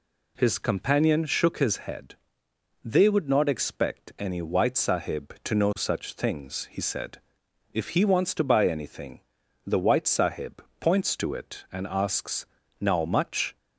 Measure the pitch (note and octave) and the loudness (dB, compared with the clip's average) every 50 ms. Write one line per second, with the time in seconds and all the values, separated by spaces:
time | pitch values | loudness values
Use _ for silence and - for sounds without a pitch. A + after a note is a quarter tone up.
0 | _ _ _ _ _ _ _ - B2 A#2 - - - - G2+ F#2+ - - C#3+ D3 | _ _ _ _ _ _ _ 2 2 2 2 0 -2 -2 -2 0 0 2 2 4
1 | D#3 D#3+ D#3 D#3+ D#3+ D3 - - - E3+ E3 - D3 A2 - - - - C2+ G1+ | 4 4 2 2 0 -2 0 2 2 0 2 2 0 0 0 -4 -6 -10 -10 -10
2 | - - - _ _ _ _ _ _ _ _ _ _ _ _ _ _ A#2 G#2+ D#3+ | -12 -16 -20 _ _ _ _ _ _ _ _ _ _ _ _ _ _ 0 4 6
3 | G3+ G#3+ G3+ G3+ D#3+ C3+ C3+ C#3 D3 D3 C3 - - - - _ F#2+ C#2+ - _ | 6 6 4 2 2 2 2 2 2 2 0 -2 -4 -8 -2 _ -2 -2 -2 _
4 | _ - - - G2+ F#2+ F2+ F2 E2+ D#2+ F2 F2+ G#2 B2+ B2+ - - - F#2 F2 | _ -20 -10 -6 -4 -4 -2 -4 -4 0 2 2 2 2 0 -2 0 0 0 -2
5 | - - D#2 D2+ C#2+ _ - - _ - A2 G#2+ G#2 G2+ G2+ - - - E2+ E2 | -2 -4 -4 -4 -6 _ -20 -14 _ -2 0 2 2 2 0 -2 -2 -2 -2 -2
6 | - - - - - A#2 F2+ D2 C#2 C2+ - - - - - - F2 - - C2+ | -4 -12 -8 -4 -4 -4 -4 -4 -8 -10 -10 -10 -10 -10 -8 -6 -6 -6 -6 -6
7 | A1+ - - - _ _ _ _ _ _ _ _ _ _ _ A2 - - - E3+ | -8 -8 -12 -20 _ _ _ _ _ _ _ _ _ _ _ -6 -6 0 0 2
8 | G#3 G3 F#3+ F3+ F#3 - - - D3+ C3 B2 A2 G#2 F2+ E2 D#2 D2+ C#2+ - - | 4 4 4 2 2 -2 -2 -2 2 4 4 4 4 2 0 -2 -6 -8 -10 -12
9 | D2 C2 C2 - _ _ _ _ _ _ _ _ _ G#2 G2+ F#2+ F2+ G#2 B2 D#3+ | -12 -12 -14 -18 _ _ _ _ _ _ _ _ _ 0 0 2 4 4 2 2
10 | - - - - G2+ F2 - - C#2 B1+ - - - _ _ _ - E3 F#3 G3 | 2 -2 0 2 0 0 0 -4 -10 -10 -10 -16 -20 _ _ _ 0 2 2 2
11 | F3+ - - - - D2+ C2+ B1 - _ - - - _ - F#2+ F#2+ - F2+ G2 | 0 -2 -4 -2 -2 -4 -4 -6 -8 _ -16 -18 -14 _ -8 -8 -6 -2 -2 -2
12 | G2+ G2+ - - - - - - - _ _ _ _ _ _ _ G#2 G2+ F#2 E2 | 0 0 -2 -6 -6 -6 -8 -8 -10 _ _ _ _ _ _ _ 0 0 2 0
13 | D#2+ D#2+ F#2+ C3 E3 _ - - - - - _ _ _ _ | 0 0 0 0 0 _ -4 -6 -6 -6 -8 _ _ _ _